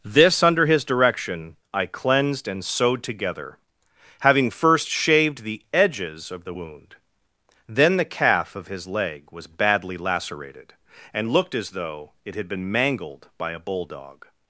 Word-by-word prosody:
This, 165 - +6
under 170 -1 +5
his 155 -3 +3
direction, 110 - 0 0.2
I - - -1
cleansed 135 +1 0
and 95 -1 -7
sewed 125 0 0
together, 115 -5 -7 0.6
having 135 -2 +5
first 160 +4 +2
shaved 155 -5 +3
the 110 0 -8
edges 145 - 0
of 90 -1 -11
the 90 - -11
wound. 85 -4 -14 0.7
Then 150 +11 +4
the 175 - +1
calf - - +1
of - - -12
his 95 -2 -10
leg 80 -7 -6
was 85 0 -15
badly 95 +2 0
lacerated 85 -6 -7 0.4
and 110 +2 -3
looked 180 +1 +1
as 100 -4 -4
though 75 -3 -10
it - - -11
had 105 -4 -7
been 95 0 -7
mangled 125 0 -2
by 85 - -5
a 85 - -11
bulldog. 90 0 -10
105 Hz, 155 wpm, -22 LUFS, 90-140 Hz, 0.7 s, This